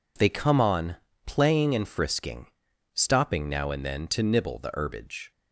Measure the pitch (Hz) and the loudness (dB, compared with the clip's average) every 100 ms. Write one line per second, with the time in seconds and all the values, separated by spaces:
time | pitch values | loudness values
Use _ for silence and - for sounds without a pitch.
0 | _ - 104 - 147 143 110 87 85 87 | _ 2 2 2 2 4 4 2 -4 -8
1 | _ _ - - 147 156 147 123 101 - | _ _ -6 2 4 4 2 0 -2 -2
2 | 78 - 71 60 - _ _ _ _ - | -2 -2 -6 -12 -16 _ _ _ _ -4
3 | - 131 147 82 73 71 71 69 67 69 | 2 2 2 -2 -2 -2 -2 -4 -4 -6
4 | 80 - 107 113 - 64 - - 76 55 | -4 -2 2 2 0 -6 -6 -4 -4 -6
5 | 55 - - _ _ | -12 -16 -16 _ _